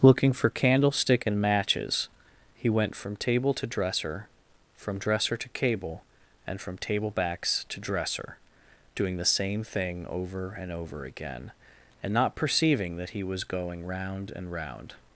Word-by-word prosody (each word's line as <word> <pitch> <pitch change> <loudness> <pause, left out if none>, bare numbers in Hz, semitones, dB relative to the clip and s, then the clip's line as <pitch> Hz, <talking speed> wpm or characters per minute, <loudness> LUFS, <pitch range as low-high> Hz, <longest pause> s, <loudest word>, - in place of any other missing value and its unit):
Looking 135 0 +10
for 125 - +3
candlestick 130 -2 +5
and 105 -1 +2
matches, 105 -1 +3 0.5
he 120 - +1
went 110 -2 +2
from 100 +1 -7
table 125 +5 +2
to - - -4
dresser, 95 -8 -2 0.5
from 100 -2 -5
dresser 110 +3 +2
to 125 - -7
cable, 110 - -1 0.5
and 95 - -5
from 90 -1 -8
table 105 +1 -1
backs 90 -3 0
to - - -6
dresser, - - -3 0.6
doing 95 -3 -1
the 85 - -5
same 100 +4 +3
thing 90 -5 -4
over 95 +2 -6
and 90 -1 -7
over 80 -4 -8
again, 65 - -9 0.5
and 100 - -3
not 120 +4 +3
perceiving 145 - +3
that 90 +1 -7
he 105 -3 -5
was 95 0 -3
going 90 -2 -5
round 95 +2 -6
and 90 0 -9
round. 80 -7 -8
100 Hz, 155 wpm, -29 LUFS, 90-110 Hz, 0.6 s, Looking